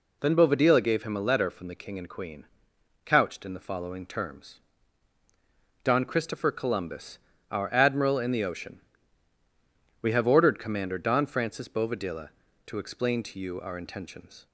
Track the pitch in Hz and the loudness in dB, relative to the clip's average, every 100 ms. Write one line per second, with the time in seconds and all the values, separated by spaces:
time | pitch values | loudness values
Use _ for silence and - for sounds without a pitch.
0 | _ _ 147 165 160 135 160 143 113 110 | _ _ 2 6 6 6 6 6 4 0
1 | 113 101 104 127 92 - 90 87 - 98 | 0 -2 0 2 0 -2 -12 -12 -10 -10
2 | 90 - 87 76 - _ _ _ _ _ | -10 -10 -10 -12 -18 _ _ _ _ _
3 | - 151 110 - 95 92 - 92 90 92 | 2 4 4 -4 -10 -10 -6 -6 -4 -8
4 | 90 - 85 67 - - _ _ _ _ | -8 -6 -6 -8 -20 -20 _ _ _ _
5 | _ _ _ _ _ _ _ _ - 123 | _ _ _ _ _ _ _ _ 2 2
6 | 123 165 160 - 151 - 131 104 82 73 | 2 -2 -2 -2 -2 -2 -2 -2 -4 -10
7 | - - _ _ _ 110 98 123 139 135 | -14 -20 _ _ _ -6 -2 4 4 4
8 | 139 139 123 123 98 82 - - _ _ | 0 0 -2 -2 -2 -4 -12 -16 _ _
9 | _ _ _ _ _ _ _ _ _ _ | _ _ _ _ _ _ _ _ _ _
10 | 117 120 117 143 165 104 110 104 92 92 | 0 2 6 6 6 2 -6 -4 -4 -4
11 | 98 127 147 127 113 - - 110 113 113 | 0 0 0 -2 -4 -6 -6 -4 -2 -2
12 | 95 82 78 _ _ _ - 107 95 - | -6 -6 -12 _ _ _ -10 -8 -8 -4
13 | 123 120 110 95 92 90 92 90 85 104 | -2 -2 -4 -8 -6 -6 -8 -8 -8 -10
14 | 85 - - - _ | -12 -16 -18 -20 _